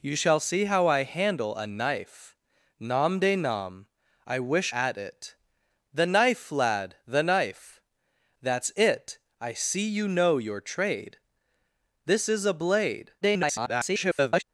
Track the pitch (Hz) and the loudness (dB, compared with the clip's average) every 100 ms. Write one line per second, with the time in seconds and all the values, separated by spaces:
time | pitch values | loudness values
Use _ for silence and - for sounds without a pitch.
0 | 139 147 180 156 - 180 202 196 175 143 | -4 0 4 4 2 -2 2 4 4 2
1 | 135 160 202 165 107 107 107 101 127 120 | 0 -2 -2 0 -4 -4 -8 -4 -2 -4
2 | 98 - - _ _ _ _ _ 113 127 | -8 -18 -20 _ _ _ _ _ -2 0
3 | 156 190 190 196 147 107 95 92 98 _ | 2 2 2 2 0 -2 -6 -12 -20 _
4 | _ _ - 127 123 165 190 120 127 101 | _ _ -6 -4 0 0 0 -2 -2 -4
5 | 101 _ - _ _ _ _ _ _ 139 | -10 _ -20 _ _ _ _ _ _ 0
6 | 170 190 247 226 - 143 120 104 95 - | 2 4 4 0 -4 0 0 0 -6 -14
7 | - 135 165 185 120 - - - _ _ | -2 0 2 0 0 -6 -20 -20 _ _
8 | _ _ _ _ 127 123 - - 214 131 | _ _ _ _ -2 -2 -2 2 2 2
9 | - - _ _ 120 113 - 185 214 208 | -6 -20 _ _ -10 -6 -4 -2 -2 -2
10 | 208 180 175 143 107 101 - - 202 113 | 0 2 4 2 -2 -8 -8 -4 -4 -4
11 | - - _ _ _ _ _ _ _ _ | -8 -20 _ _ _ _ _ _ _ _
12 | - 220 214 214 202 160 180 208 180 104 | 0 0 2 0 0 0 2 2 2 -4
13 | - _ 202 208 151 110 120 120 - 202 | -12 _ 0 2 0 0 -2 -2 -2 -2
14 | 185 - 135 190 - | 0 0 2 2 0